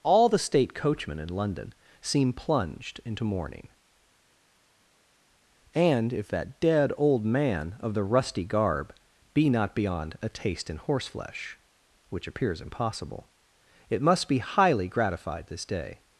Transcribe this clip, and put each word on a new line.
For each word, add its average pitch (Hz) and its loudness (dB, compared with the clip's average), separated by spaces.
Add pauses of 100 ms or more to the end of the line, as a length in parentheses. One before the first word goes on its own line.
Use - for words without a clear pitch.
All 214 6
the 208 4
state 127 2
coachmen 143 -2
in 78 -8
London 90 -4 (280)
seem 131 2
plunged - -2
into 113 -6
mourning; 95 -4 (2000)
and 131 4
if 104 -4
that 87 -6
dead 156 4
old 143 2
man 110 0
of 110 -6
the 107 0
rusty 104 0
garb 95 0 (400)
be 151 4
not 113 0
beyond 87 -2
a 113 -6
taste - -6
in 80 -8
horseflesh - -8 (500)
(which 92 -8
appears 101 -4
impossible), - -8 (580)
it 113 -2
must 175 2
be 139 2
highly 123 2
gratified 87 -2
this - -10
day. 82 -6 (180)